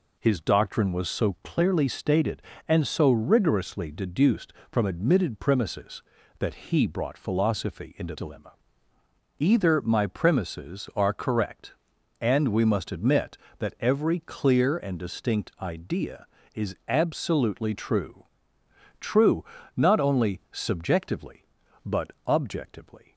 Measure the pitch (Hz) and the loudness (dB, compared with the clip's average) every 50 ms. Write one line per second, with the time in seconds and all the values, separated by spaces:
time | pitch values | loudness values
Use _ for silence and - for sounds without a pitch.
0 | _ _ _ _ - 117 104 85 _ - 104 101 107 - - - 104 95 87 90 | _ _ _ _ 0 2 2 2 _ 2 4 4 2 2 0 0 0 0 0 -2
1 | 90 - - - 117 101 95 _ - - - - 175 190 185 165 143 127 - - | -4 -4 -2 0 0 0 -2 _ -14 -6 -2 0 2 2 2 2 0 0 -4 -4
2 | - - 147 160 151 107 82 - - - - - _ - 160 165 147 - - - | 0 2 2 2 2 0 -4 -8 -14 -20 -20 -20 _ 0 2 2 2 0 0 2
3 | 156 139 123 113 110 135 208 240 196 165 113 95 87 - - 104 87 78 76 92 | 4 4 4 4 4 4 4 4 4 4 2 2 0 -4 -6 -6 -8 -6 -6 -6
4 | 98 92 87 123 139 139 107 - - - - - - _ - 123 107 98 90 85 | -6 -4 2 4 4 4 4 0 -6 -16 -20 -20 -20 _ -2 0 0 0 -2 -2
5 | 95 127 170 190 190 143 110 - - 143 139 131 113 95 - - - - - - | 2 2 4 4 2 0 -4 -4 0 0 2 2 0 -2 -6 -12 -14 -16 -18 -20
6 | _ _ _ _ _ _ _ _ 104 85 - - - - 165 160 120 85 78 95 | _ _ _ _ _ _ _ _ -4 -4 -4 -8 -8 -2 0 2 2 0 0 -4
7 | 80 69 76 - - - 95 90 98 110 110 - - 104 - - - 76 - - | -6 -6 -8 -10 -8 -4 -2 0 0 0 0 -2 -6 -8 -8 -8 -14 -14 -10 -10
8 | 95 82 80 - 92 76 73 73 - - _ _ _ _ _ _ _ _ _ _ | -10 -8 -8 -8 -8 -10 -10 -16 -20 -20 _ _ _ _ _ _ _ _ _ _
9 | _ _ _ _ _ _ _ _ 147 185 226 220 180 165 160 151 113 110 113 107 | _ _ _ _ _ _ _ _ 2 2 2 4 4 2 0 0 0 0 0 2
10 | 104 95 _ - - 170 165 123 87 - - - 71 73 87 101 - - _ 107 | 0 -2 _ 0 2 2 2 2 -2 -4 -10 -12 -12 -12 -12 -12 -14 -8 _ 0
11 | 101 101 104 - - 135 123 117 107 - - _ - - - _ _ _ _ _ | 0 0 0 -2 -4 -2 0 0 0 -2 -6 _ -20 -20 -20 _ _ _ _ _
12 | _ _ _ _ 117 117 131 147 156 123 101 113 113 110 104 98 - - 98 82 | _ _ _ _ 0 0 2 2 2 2 2 2 4 4 2 0 -2 -6 -8 -2
13 | 95 123 147 127 - - - _ - - - _ 110 101 - _ 117 123 139 139 | 0 2 2 2 0 -4 -14 _ -20 -20 -10 _ -6 -6 -6 _ 0 0 0 0
14 | 151 160 170 175 _ - - - - 139 131 123 123 131 156 - - 98 92 82 | 0 -2 -2 -4 _ -12 -12 0 2 4 4 4 4 2 -2 -4 -6 -6 -6 -6
15 | 87 87 - - - 123 113 107 95 - _ _ 95 90 85 80 85 98 165 196 | -8 -8 -10 -6 -2 0 0 0 -2 -6 _ _ -8 -8 -8 -10 -6 -4 -4 -4
16 | 160 - - - - _ _ _ _ _ _ 110 107 95 98 _ _ - 117 143 | -4 -6 -8 -14 -18 _ _ _ _ _ _ -6 -6 -6 -6 _ _ -2 0 0
17 | 175 170 - - - - 170 151 127 110 98 - 110 110 104 - - - 117 101 | 0 -2 -4 -8 -4 0 0 2 2 0 -2 -2 -4 -4 -4 -6 -4 -2 -2 -2
18 | 78 - - - - _ _ _ _ _ _ _ _ _ _ _ - - _ _ | -2 -4 -14 -20 -20 _ _ _ _ _ _ _ _ _ _ _ -20 -20 _ _
19 | - - - 208 226 190 113 82 - - - - - - _ 127 135 175 214 190 | -14 2 4 4 6 6 4 2 -4 -14 -20 -20 -20 -10 _ 2 4 4 4 4
20 | 139 143 143 127 117 104 95 - _ _ - - - - 101 85 82 - 151 185 | 2 2 2 2 2 2 0 -4 _ _ -12 -8 -4 -4 -4 -4 0 0 0 0
21 | - - 120 80 73 65 - - _ _ _ _ _ _ _ _ _ 104 95 92 | 0 -4 -8 -8 -8 -16 -18 -20 _ _ _ _ _ _ _ _ _ -2 -2 -2
22 | 80 - - _ _ - 135 160 147 110 - 82 67 _ - - 80 _ - - | -2 -4 -12 _ _ 0 0 0 0 -4 -6 -8 -8 _ -16 -18 -18 _ -20 -20
23 | - _ _ | -20 _ _